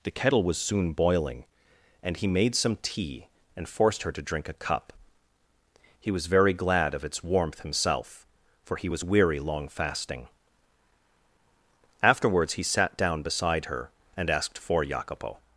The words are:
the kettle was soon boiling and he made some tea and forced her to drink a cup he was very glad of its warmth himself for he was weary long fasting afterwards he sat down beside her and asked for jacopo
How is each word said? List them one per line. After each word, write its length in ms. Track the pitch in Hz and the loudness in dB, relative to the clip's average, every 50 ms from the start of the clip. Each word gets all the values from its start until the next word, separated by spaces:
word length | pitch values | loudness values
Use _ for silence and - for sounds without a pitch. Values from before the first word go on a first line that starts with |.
| _ | _
the 80 | 98 | -8
kettle 320 | - - - 127 135 117 90 | -8 0 2 4 4 4 4
was 140 | 87 80 | 2 0
soon 360 | - - - 104 101 92 85 78 | -2 -2 0 0 2 0 0 0
boiling 520 | - 82 87 90 87 78 67 62 62 - _ _ _ _ _ _ _ _ _ _ _ | 2 2 4 4 2 0 -2 -8 -10 -16 _ _ _ _ _ _ _ _ _ _ _
and 160 | - 90 85 | -6 -6 -4
he 100 | - 110 | -2 0
made 280 | 95 90 92 107 123 120 | 2 2 4 2 2 2
some 220 | - - 120 107 - | 0 0 0 -2 -2
tea 460 | - - - 113 92 73 65 57 - _ _ _ _ _ _ | -6 -8 -6 -6 -6 -6 -8 -12 -16 _ _ _ _ _ _
and 140 | 92 85 - | -12 -12 -10
forced 340 | - - 110 110 104 - - | 0 2 2 2 2 0 -6
her 80 | 85 | -6
to 100 | - - | -6 -6
drink 280 | 73 - 85 78 - - | -6 -6 -6 -6 -6 -8
a 40 | 78 | -12
cup 400 | _ - - 78 - _ - - - - _ _ _ _ _ _ _ _ _ _ _ _ _ _ _ _ _ _ _ | _ -2 -2 -2 -2 _ -10 -20 -20 -20 _ _ _ _ _ _ _ _ _ _ _ _ _ _ _ _ _ _ _
he 100 | - 110 | -4 -2
was 160 | 98 90 80 | -2 -2 0
very 280 | 82 95 95 98 98 90 | 4 6 6 6 6 4
glad 400 | 87 92 90 92 87 80 73 71 | 2 0 2 4 4 2 2 -2
of 120 | 71 76 | -4 -6
its 180 | 73 - - - | -8 -8 -8 -4
warmth 380 | 82 90 92 82 78 - - | 0 2 2 2 0 -4 -8
himself 640 | - 78 71 - - - 73 62 - - - - - _ _ _ _ _ _ _ _ | -10 -6 -4 -2 0 0 0 0 -4 -10 -18 -20 -20 _ _ _ _ _ _ _ _
for 140 | - 90 | -8 -8
he 120 | - - | -4 -2
was 160 | 92 85 80 | -4 -4 -4
weary 380 | 90 87 101 104 95 85 76 71 | -2 2 6 6 6 6 4 -2
long 280 | 71 78 76 76 73 | -2 -4 -4 -4 -6
fasting 600 | 73 - - 80 76 71 - - - 71 62 58 - _ _ _ _ _ _ _ _ _ _ _ _ _ _ _ _ _ _ _ _ _ _ _ _ _ _ _ _ _ _ _ _ _ _ - | -8 -6 -4 -4 -4 -4 -6 -8 -8 -8 -10 -10 -18 _ _ _ _ _ _ _ _ _ _ _ _ _ _ _ _ _ _ _ _ _ _ _ _ _ _ _ _ _ _ _ _ _ _ 4
afterwards 500 | 113 135 - - 117 92 87 82 - - | 4 4 6 2 2 2 2 2 0 -2
he 100 | - 90 | -6 -4
sat 320 | - - 104 98 85 - | -2 0 0 0 0 0
down 280 | - 98 87 82 78 76 | -2 0 0 0 -2 -4
beside 420 | 78 - - 92 85 82 80 - | -6 -4 -2 0 0 0 0 -2
her 240 | - 69 60 60 - _ _ _ _ _ | -4 -8 -8 -8 -12 _ _ _ _ _
and 140 | - 90 80 | -4 -2 0
asked 280 | 78 73 - - _ | 0 0 -2 -6 _
for 280 | - - - 85 82 73 | -14 -4 0 0 0 2
jacopo 540 | 69 69 60 - - - - - 53 - - _ _ _ | 0 -4 -6 -6 -8 -10 -10 -10 -10 -10 -12 _ _ _